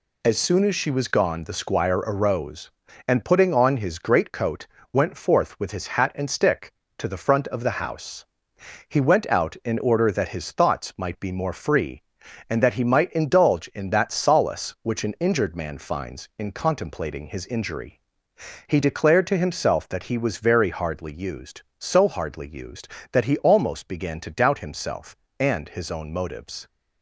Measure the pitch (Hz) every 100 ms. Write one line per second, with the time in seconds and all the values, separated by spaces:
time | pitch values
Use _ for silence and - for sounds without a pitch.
0 | _ _ - 110 - 180 202 180 156 131
1 | 123 - 90 82 80 - - 95 90 92
2 | - 101 104 92 73 78 - _ _ -
3 | - 127 - 180 185 135 127 135 98 80
4 | - 127 - - 90 73 - _ _ 123
5 | 151 - - 139 78 - 95 95 - -
6 | 127 - 143 - 185 - - _ _ -
7 | 107 92 - 139 135 120 120 104 71 -
8 | - - _ _ _ _ - - - 147
9 | 135 202 - 98 80 - 120 113 123 113
10 | 113 101 92 92 - - 170 85 - -
11 | 90 - 95 92 92 - - 143 73 64
12 | _ _ - - - 113 123 107 120 127
13 | 175 165 151 180 160 87 - - 98 104
14 | 113 - - 151 82 - - - 113 107
15 | 107 - 180 165 98 82 76 71 - 73
16 | 62 65 - - 104 - 160 147 85 -
17 | 80 76 73 98 - 117 98 73 60 _
18 | _ _ _ _ - - - 147 143 -
19 | 151 175 180 185 180 170 - 80 - 92
20 | - 120 113 92 113 117 98 - 85 78
21 | 80 73 95 67 - - _ _ - 180
22 | 196 - 80 78 71 73 62 - - -
23 | - 127 113 147 160 208 113 76 - 90
24 | 87 82 - 80 123 143 80 - - 53
25 | - - _ _ 139 95 73 - 87 82
26 | 78 85 90 60 - - - _ _ _